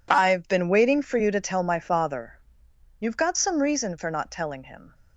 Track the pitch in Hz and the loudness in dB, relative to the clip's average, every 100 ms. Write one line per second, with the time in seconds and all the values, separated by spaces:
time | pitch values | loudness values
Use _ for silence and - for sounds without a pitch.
0 | - 190 190 185 - 185 175 202 240 285 | 2 4 4 2 0 0 4 4 4 2
1 | 269 240 208 196 - 185 180 170 - 170 | 0 0 0 -2 -2 -4 -2 -4 0 0
2 | 160 131 113 - _ _ - _ - _ | 0 -4 -10 -20 _ _ -20 _ -20 _
3 | 220 226 320 359 403 320 285 294 226 165 | -8 -2 -2 0 0 0 0 0 -4 -6
4 | 170 156 - - 156 135 127 - 139 _ | -4 -4 -6 -6 -8 -8 -14 -20 -20 _
5 | _ | _